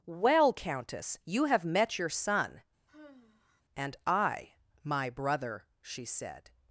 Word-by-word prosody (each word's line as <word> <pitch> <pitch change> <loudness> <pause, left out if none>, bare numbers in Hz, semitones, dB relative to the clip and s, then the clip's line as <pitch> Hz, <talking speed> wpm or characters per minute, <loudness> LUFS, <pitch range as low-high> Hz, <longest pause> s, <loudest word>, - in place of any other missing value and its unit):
"Well, 250 - +6
countess, 135 - -6
you 235 - +1
have 235 - +3
met 190 +6 +2
your 170 -2 -1
son, 205 +6 -1 1.1
and 140 -1 -5
I - - +1 0.3
my 140 -3 -1
brother," 135 -4 -3
she - - -10
said. - - -8
165 Hz, 115 wpm, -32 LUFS, 140-220 Hz, 1.1 s, Well